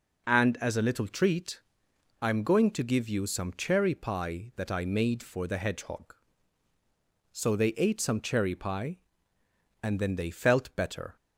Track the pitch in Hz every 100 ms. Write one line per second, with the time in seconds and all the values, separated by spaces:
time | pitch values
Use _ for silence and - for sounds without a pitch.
0 | _ _ - 120 120 120 123 113 113 120
1 | 104 - 196 170 - - _ _ _ _
2 | _ _ 113 110 107 202 220 - 123 127
3 | 113 101 98 - 90 - - 190 196 -
4 | - 92 87 87 113 - 92 92 90 104
5 | 117 117 - 92 90 98 104 90 - 82
6 | - - _ _ _ _ _ _ _ _
7 | _ _ _ - 113 104 110 - 190 214
8 | - 110 - 123 98 90 101 95 131 185
9 | _ _ _ _ _ _ _ _ 110 101
10 | 98 92 85 - 123 123 - - 90 -
11 | - - _